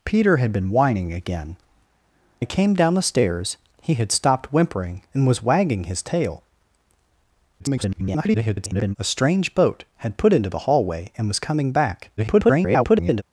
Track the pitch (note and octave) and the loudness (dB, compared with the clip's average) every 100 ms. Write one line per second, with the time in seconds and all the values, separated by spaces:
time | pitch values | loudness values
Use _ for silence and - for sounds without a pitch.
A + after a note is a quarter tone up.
0 | - G#3+ G#3 D#3 A#2+ G#2 F#2+ A#2 C3+ G#2 | 0 2 4 4 2 0 0 2 2 2
1 | F2 F2 F#2 F2 D#2 F2+ _ _ _ _ | -2 -6 -6 -6 -8 -14 _ _ _ _
2 | _ _ _ _ B2 - G3+ F#3 E3 F#3 | _ _ _ _ -6 0 2 2 2 2
3 | - B2+ G2+ F2 F2+ - _ _ - C3 | 0 0 0 0 -6 -10 _ _ -4 -2
4 | A2 - C#3 C3 - D3 E3+ G2 F2+ F2+ | 0 0 2 0 0 0 0 -2 -6 -10
5 | _ C#3 C3 A#2 A2 D#3+ F#3 G#2 E2+ F#2 | _ 0 2 2 2 2 2 -2 -4 -8
6 | - E3+ A#2 D2 _ _ _ _ _ _ | -4 -4 -4 -6 _ _ _ _ _ _
7 | _ _ _ _ _ _ - C3 G2+ - | _ _ _ _ _ _ -6 -4 -4 -4
8 | G2 A#2+ F#3+ G#3+ A2 G2+ - F#2+ G#2 - | -4 -4 -2 -2 -2 -4 -4 -4 -4 -4
9 | - - C3+ F#3+ F3 - C#3+ - - _ | -6 0 0 2 0 2 0 0 -20 _
10 | A2+ - G#3+ E3+ F#2+ E2 - C#3+ F2+ E2 | -8 0 2 2 0 -4 0 0 0 -6
11 | F2+ - G#2+ G2 - D3+ C3+ C#3 C3 F#2 | -10 -6 -4 -4 -2 -2 0 0 0 -4
12 | - - G#2+ G#3 A3+ D3 F#3 - A#3 A3 | -12 -6 2 4 4 4 4 2 4 2
13 | F3 A2+ - | 2 -2 -2